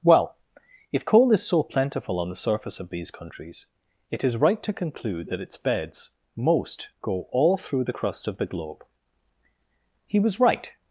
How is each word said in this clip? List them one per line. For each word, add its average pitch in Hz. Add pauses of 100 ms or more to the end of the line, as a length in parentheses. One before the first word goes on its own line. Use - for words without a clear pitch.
Well, 156 (560)
if -
coal 240
is -
so 165
plentiful 131
on 87
the 90
surface 107
of 90
these 85
countries, - (440)
it -
is 117
right 175
to 202
conclude 101
that 95
its -
beds 90 (240)
most 131 (140)
go 92
all 160
through 131
the 123
crust -
of 98
the 107
globe." 80 (1200)
He -
was 202
right. - (180)